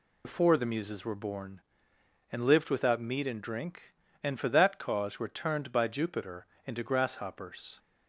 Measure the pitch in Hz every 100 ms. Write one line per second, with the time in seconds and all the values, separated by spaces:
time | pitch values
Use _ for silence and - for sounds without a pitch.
0 | _ _ - - 175 156 120 113 101 104
1 | 117 101 104 101 98 98 _ _ _ _
2 | _ _ _ 120 120 156 - 131 131 117
3 | 117 135 135 113 101 113 170 - - _
4 | _ _ 143 131 127 139 190 - - 104
5 | 104 - 113 - 160 151 131 120 117 123
6 | 175 120 95 90 - _ - 117 113 131
7 | 131 - 98 - 92 - - - _ _